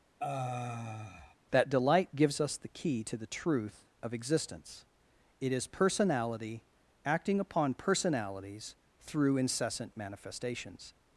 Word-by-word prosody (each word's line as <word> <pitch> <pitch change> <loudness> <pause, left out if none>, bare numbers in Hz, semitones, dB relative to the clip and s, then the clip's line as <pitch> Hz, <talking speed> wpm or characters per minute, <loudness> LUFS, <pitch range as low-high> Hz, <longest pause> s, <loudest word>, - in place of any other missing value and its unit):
That - - +5
delight 145 +7 +5
gives 145 0 +4
us 145 -2 +1
the - - -12
key 135 -11 -2
to 110 - -5
the 110 -1 -10
truth 120 - -2 0.2
of 115 - -6
existence; 125 +7 -2 0.6
it 130 -1 -1
is 130 -1 0
personality 115 - +1 0.4
acting 180 +7 +2
upon 155 -8 +1
personalities 110 - -1 0.2
through 140 -3 +2
incessant 130 -2 -1
manifestations. 110 +4 -8
130 Hz, 105 wpm, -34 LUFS, 115-155 Hz, 0.6 s, That